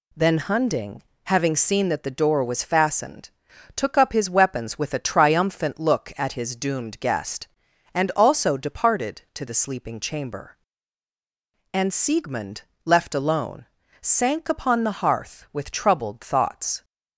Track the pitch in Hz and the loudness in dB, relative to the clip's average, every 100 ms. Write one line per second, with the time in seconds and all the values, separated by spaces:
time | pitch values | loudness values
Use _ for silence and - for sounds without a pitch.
0 | _ - 160 160 - 214 254 143 101 113 | _ 0 2 2 0 0 0 -2 -6 -12
1 | _ _ - 190 165 156 - 202 190 156 | _ _ 0 2 2 0 0 2 2 0
2 | 139 131 151 151 123 123 - 160 156 - | -4 0 2 2 0 -4 2 4 4 0
3 | 127 110 - _ _ - - - 269 - | -8 -14 -20 _ _ -20 -14 -4 0 4
4 | 262 226 190 180 190 120 113 - 147 131 | 4 2 2 4 4 2 -8 -6 -4 -2
5 | - 185 151 160 190 - 151 - 160 131 | 0 4 4 4 0 -2 -6 -2 2 2
6 | - - 135 127 120 120 139 135 113 - | 0 -6 -6 -4 -8 -6 -6 -6 -8 -4
7 | 127 92 - - - _ _ _ _ 180 | -2 -2 -4 -12 -14 _ _ _ _ -2
8 | 190 - 226 302 175 135 143 - 233 208 | -2 4 4 4 0 0 -4 0 0 0
9 | 107 - _ - 127 117 - 131 - 113 | -4 -8 _ -12 -6 -4 -4 -6 -10 -10
10 | - 151 131 101 - _ _ _ _ _ | -6 -6 -6 -10 -14 _ _ _ _ _
11 | _ _ _ _ _ _ _ 190 190 - | _ _ _ _ _ _ _ -2 -2 0
12 | - 320 214 123 101 107 _ _ - 170 | 0 -2 -2 -8 -8 -12 _ _ 2 2
13 | - 143 143 156 117 - 117 _ _ _ | 2 -2 0 -2 -4 -10 -20 _ _ _
14 | - - 247 320 - 320 262 233 226 196 | -2 0 0 -2 -4 -4 0 0 0 0
15 | 165 123 - - - 147 139 - 208 165 | 2 0 -2 -20 -10 -8 -8 0 2 2
16 | 110 113 - 135 113 - - - _ _ | -2 -8 -2 0 0 -2 -8 -8 _ _
17 | _ | _